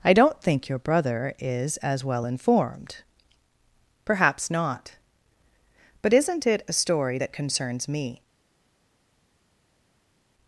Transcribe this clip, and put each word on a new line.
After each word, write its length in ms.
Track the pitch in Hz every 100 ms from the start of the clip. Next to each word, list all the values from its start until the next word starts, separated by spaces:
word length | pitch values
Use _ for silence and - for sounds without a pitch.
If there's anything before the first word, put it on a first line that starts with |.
I 100 | 175
don't 260 | 190 285 -
think 280 | - 135 -
your 120 | 131
brother 560 | - 165 135 117 135 -
is 380 | 127 123 139 -
as 260 | 139 135
well 220 | 135 120
informed." 760 | 120 131 - 233 131 - - - _ _ _ _ _ _ _ _ _ _ -
"Perhaps 440 | 202 156 - -
not. 440 | 165 160 127 - - _ _ _ _ _ _ _ _ _ _
But 120 | 214
isn't 320 | 240 294 339 247
it 160 | 208 -
a 100 | 165
story 380 | - 160 131
that 180 | 127 135
concerns 560 | - 143 - 127 120 -
me?" 320 | 147 131 120 _ _ _ _ _ _ _ _ _ _ _ _ _ _ _ _ _ _ _ _ _ _